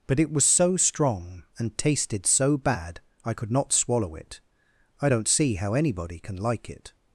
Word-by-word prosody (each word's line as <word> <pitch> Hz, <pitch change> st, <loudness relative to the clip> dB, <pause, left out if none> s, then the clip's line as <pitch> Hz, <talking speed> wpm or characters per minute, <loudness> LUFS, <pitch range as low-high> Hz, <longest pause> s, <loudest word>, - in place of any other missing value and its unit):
But 135 Hz, +2 st, -1 dB
it 160 Hz, -2 st, +1 dB
was 140 Hz, -3 st, +3 dB
so 180 Hz, +4 st, +5 dB
strong, 95 Hz, -, 0 dB
and 115 Hz, -3 st, -7 dB
tasted 125 Hz, -9 st, -2 dB
so 140 Hz, +2 st, +4 dB
bad, 115 Hz, -, -5 dB, 0.2 s
I 115 Hz, -, -4 dB
could 115 Hz, 0 st, -9 dB
not 140 Hz, +2 st, -1 dB
swallow 115 Hz, -9 st, +1 dB
it. 80 Hz, -, -17 dB, 0.6 s
I 145 Hz, -, +2 dB
don't 115 Hz, -6 st, 0 dB
see 140 Hz, -9 st, +3 dB
how 100 Hz, +4 st, -5 dB
anybody 90 Hz, -, -3 dB
can 95 Hz, +3 st, -13 dB
like 115 Hz, +3 st, -5 dB
it." -, -, -18 dB
120 Hz, 185 wpm, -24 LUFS, 95-140 Hz, 0.6 s, so